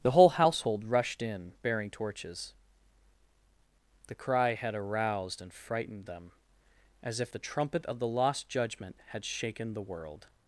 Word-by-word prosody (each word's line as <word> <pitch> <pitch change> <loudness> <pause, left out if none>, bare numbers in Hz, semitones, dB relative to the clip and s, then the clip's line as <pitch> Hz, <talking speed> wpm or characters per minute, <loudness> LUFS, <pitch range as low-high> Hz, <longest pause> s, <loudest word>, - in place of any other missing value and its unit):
The 125 - +4
whole 180 +5 +12
household 160 - +3
rushed 120 +1 +1
in, 100 -6 -6
bearing 110 -4 -1
torches. 105 -5 -8 1.5
The - - -11
cry 125 -3 +2
had 110 0 -4
aroused 100 -3 -2
and 90 0 -15
frightened 115 -3 -6
them 85 -1 -13 0.7
as 120 -1 -4
if 120 0 -3
the - - -9
trumpet 150 +3 -2
of 120 - -5
the 120 - 0
lost 125 +4 +1
judgment 115 -7 -3
had - - -9
shaken 115 -1 -4
the 105 - -6
world. 80 -6 -11
115 Hz, 150 wpm, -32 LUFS, 100-125 Hz, 1.5 s, whole